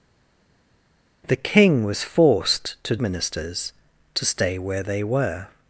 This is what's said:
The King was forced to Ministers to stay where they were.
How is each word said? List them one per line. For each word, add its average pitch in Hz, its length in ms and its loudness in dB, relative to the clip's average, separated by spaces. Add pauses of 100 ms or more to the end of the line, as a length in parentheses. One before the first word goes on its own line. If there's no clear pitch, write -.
(1300)
The 135 80 2
King 170 500 4
was 101 180 -4
forced - 800 2
to 110 160 -2
Ministers 90 720 -6 (420)
to - 120 -6
stay 92 320 -2
where 95 240 -4
they 101 200 -2
were. 104 440 -2 (240)